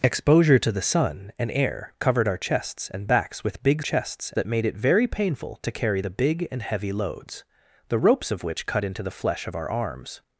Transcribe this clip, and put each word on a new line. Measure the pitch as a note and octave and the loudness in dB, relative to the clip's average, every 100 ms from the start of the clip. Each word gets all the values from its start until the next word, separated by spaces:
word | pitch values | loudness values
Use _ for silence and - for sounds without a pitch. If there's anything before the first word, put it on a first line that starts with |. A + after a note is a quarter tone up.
Exposure | B2+ - - D#3+ D#3+ B2+ | 2 2 6 6 8 6
to | A#2 | 6
the | G2 | -2
sun | - F3 A2 D2+ G2 - | 0 0 0 -4 -14 -6
and | A#2+ | -4
air | - B2+ A1 - _ | 0 -2 -2 -12 _
covered | C3+ B2 G#2+ | 2 2 2
our | F#2 | 0
chests | - C#3+ - - - | -2 -2 -2 -12 -10
and | G2 | -8
backs | G2+ A#2+ - - | 2 2 2 -6
with | G#2 - | -6 0
big | C3+ D3+ | 0 0
chests | D3 C#3 - - - | 0 -2 -2 -10 -4
that | - F#2+ | -4 0
made | A#2 A2 | 0 0
it | G#2 | 0
very | B2+ F#3+ A#3+ | 2 2 2
painful | - G3+ C#3+ - A2 | 0 -2 -2 -6 -6
to | - | -8
carry | - A2+ G2 | -2 0 0
the | F#2+ | -2
big | F#2+ C#3 E3 F3 | 0 0 0 -4
and | B2 | -6
heavy | - G2+ G2+ | -4 -4 -2
loads, | G2+ F#2+ - - - _ _ _ _ _ | -2 -4 -6 -12 -18 _ _ _ _ _
the | A#2 | 4
ropes | F3 C4+ - | 4 4 0
of | F#2+ | -4
which | F2 D#2+ | -2 -4
cut | - A2 | -2 -2
into | G2 F#2 | -2 -4
the | F#2+ | -6
flesh | - G2+ D#2+ - | -2 -2 -2 -4
of | |
our | F2 D#2+ | -6 -4
arms. | A#2+ G2+ B1+ A#1+ - _ | -2 -2 -6 -12 -16 _